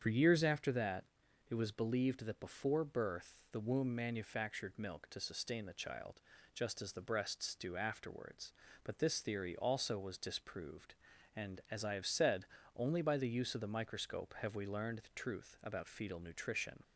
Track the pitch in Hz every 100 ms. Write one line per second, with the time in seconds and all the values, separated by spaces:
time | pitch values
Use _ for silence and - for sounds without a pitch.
0 | 113 113 160 165 156 147 - 123 104 95
1 | - _ _ _ _ 117 110 - 113 127
2 | 131 123 110 - 95 - 139 151 156 123
3 | 107 87 - - - 117 110 131 131 120
4 | 120 113 104 117 107 - 101 - 104 82
5 | - 101 - - - 117 98 - - 58
6 | - - - - - - 117 - 101 -
7 | 95 110 101 - - - 95 87 110 -
8 | - 92 - - - - - - - -
9 | 156 - - 101 90 82 117 135 - 107
10 | 95 90 95 - - 101 76 80 - -
11 | - - - - 104 92 - 110 104 101
12 | 90 - 156 95 - - - - 123 170
13 | 151 147 127 120 123 117 104 110 110 104
14 | - 90 92 - 110 101 98 101 113 110
15 | - - 131 98 - - - 95 - -
16 | 104 85 85 82 - - - - -